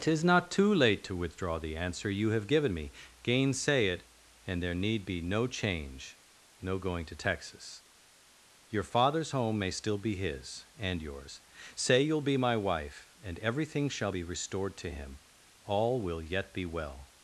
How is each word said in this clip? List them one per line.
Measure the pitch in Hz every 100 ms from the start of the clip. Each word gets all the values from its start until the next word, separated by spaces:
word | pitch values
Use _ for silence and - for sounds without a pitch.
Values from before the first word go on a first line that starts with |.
'Tis | 151 156
not | 175 175 175
too | - 202
late | 196 120 98
to | -
withdraw | 90 87 - 90 82
the | 78 78
answer | 90 85 107
you | 98 107
have | 110 101
given | 151 143
me. | 82 71 - - -
Gainsay | - 127 135 131 - 139 101
it, | 87 - - - - -
and | 90
there | 87
need | 87 101 110
be | 92 90
no | 85 104
change | 131 - 113 87 71 65 - - - - - -
no | 92 95
going | 92 87
to | 80
Texas. | 85 101 85 - - - - - - - - - - - - -
Your | 107
father's | 95 117 131 160 151
home | 135 113 107
may | 92
still | - 110 104
be | 107 95
his, | 95 67 65 - - -
and | 95 87
yours. | 78 69 69 - - - - -
Say | - 127
you'll | 147 156
be | 143 139
my | 123 117
wife, | 98 80 73 - - -
and | 101 85
everything | 110 127 151 147 143
shall | - 104
be | 95
restored | 85 87 - 95 98 -
to | 87
him | 71 69 69 - - - -
all | - 101 117 131
will | 95 82
yet | 80 92 -
be | -
well." | 87 82 76 69 65 -